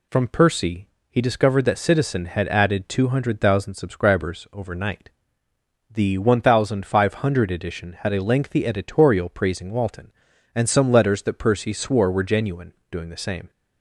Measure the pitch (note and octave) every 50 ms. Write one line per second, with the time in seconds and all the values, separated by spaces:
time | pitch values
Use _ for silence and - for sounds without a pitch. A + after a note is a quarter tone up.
0 | _ _ - C3 B2+ A#2 - - E3 E3 - - - E2+ F2 F2+ G2+ _ _ _
1 | _ _ _ B2+ A#2+ B2+ - - - C3+ C3 C3+ C3 B2 F#2 - - - E3+ D#3+
2 | C#3+ - - F#2 F2 E2+ - A2 G2+ - - G#2 G#2 G2 G2+ G2 - - - -
3 | C3 B2 B2+ C3+ B2 B2 A2 - - G2+ G2 G2 - - F#2+ - - F2 - _
4 | - G#2 G2 F2 - E2+ E2+ - - _ - G2+ F#2+ F2+ F2 F2 G2 G#2 - _
5 | _ - _ _ _ _ _ _ _ _ _ _ _ _ _ _ _ _ A2 G#2+
6 | G#2 G2 G2 F#2+ G2 A#2+ B2 A#2+ - C3 A#2 A2 A2 G#2+ G#2+ G2 F#2+ - - G#2+
7 | G#2 G2 - - - C#3+ C#3+ C3 A2 F#2 F#2 E2 - F2 - - - F2 F2 -
8 | - G#2+ G2+ G2 F#2+ G#2 B2 C#3 C#3+ - - D#3 - - G#2 G2+ F2+ - - -
9 | D#3 C#3+ A2 F2+ F2 F2+ _ - G#2 F#2+ F2+ - F2+ F#2 G#2+ B2 A#2+ G#2 - -
10 | - - _ _ _ _ _ _ _ _ _ A#2 A#2 A2+ - C#3+ C3+ B2+ A#2+ A#2
11 | G#2 G2+ G2+ G2+ - A#2 G2+ _ - A2+ G#2 - - G#2+ G#2 - - - C#3 A#2+
12 | G2 F#2 F#2 F#2+ F#2+ F#2 G#2+ G#2+ A2 G2+ F2 F2 F2 E2+ _ _ _ _ - F2
13 | E2 E2 D#2+ - - - F#2+ E2+ F2 - _ _ _ _ _ _